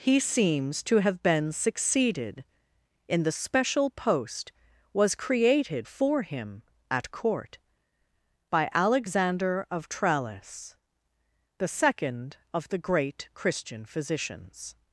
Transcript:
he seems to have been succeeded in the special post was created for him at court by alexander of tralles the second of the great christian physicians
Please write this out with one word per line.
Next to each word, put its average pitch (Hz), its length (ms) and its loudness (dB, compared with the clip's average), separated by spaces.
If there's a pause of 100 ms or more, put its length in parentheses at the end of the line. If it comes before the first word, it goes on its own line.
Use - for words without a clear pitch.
he 262 160 4
seems 156 640 2
to 226 120 4
have 190 240 2
been 156 300 4
succeeded 165 920 -2 (640)
in 170 140 2
the 160 100 2
special 262 600 0
post - 600 -2 (420)
was 202 200 4
created 240 760 2
for 277 380 0
him 110 400 -8 (260)
at 127 220 -2
court 175 480 -4 (880)
by 160 240 2
alexander 185 1000 0
of 170 160 -6
tralles 135 880 -4 (840)
the 185 80 -2
second 139 720 -2 (180)
of 165 140 -4
the 190 100 -4
great 151 560 -2
christian 117 500 -4
physicians 117 920 -8 (160)